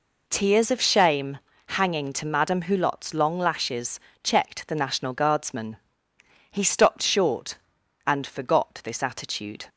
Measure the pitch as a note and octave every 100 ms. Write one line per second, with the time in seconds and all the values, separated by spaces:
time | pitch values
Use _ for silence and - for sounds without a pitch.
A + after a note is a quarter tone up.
0 | _ _ _ - G3+ G#3 A3+ B3+ - G#3+
1 | F3 C#3+ C#3 C#3 _ _ - - F#3 D#3+
2 | C#3 C#3 D3+ D3+ D#3 F#3 E3+ G3 E3 -
3 | - D#3 D3+ F3 F3 D#3 - B2 A#2+ -
4 | - _ - G#3+ - - - D#3 C3+ -
5 | C3 B2 D3+ D3+ - A#2 A2 G#2+ _ _
6 | _ _ _ _ _ - F#3+ - A3 -
7 | - G#3 E3+ A2+ - - _ _ _ _
8 | - C#3+ C3 - B2+ D#3+ - - - A#2
9 | C3 - - - G#2 - -